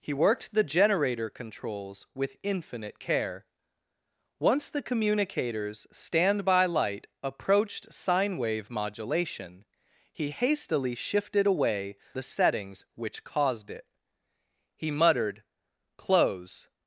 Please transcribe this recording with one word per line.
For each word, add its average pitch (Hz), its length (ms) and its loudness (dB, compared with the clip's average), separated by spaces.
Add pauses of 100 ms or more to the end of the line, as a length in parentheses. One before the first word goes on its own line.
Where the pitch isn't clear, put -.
He 147 140 -4
worked 180 420 2
the 208 80 4
generator 147 640 2
controls 104 840 -8
with 135 300 -4
infinite 127 560 -6
care. 107 460 -2 (920)
Once 240 300 2
the - 140 -4
communicator's 151 1080 -2
standby 185 760 2
light 147 420 0 (120)
approached - 720 0
sine 185 460 0
wave 110 320 -2
modulation. 107 920 -4 (480)
He 147 180 -4
hastily 151 680 0
shifted 202 500 0
away 110 500 0 (160)
the 127 100 -6
settings 110 640 0 (100)
which - 300 -6
caused 120 460 -2
it. 85 160 -12 (920)
He 160 160 -4
muttered: 139 520 2 (520)
"Close!" 110 720 0 (180)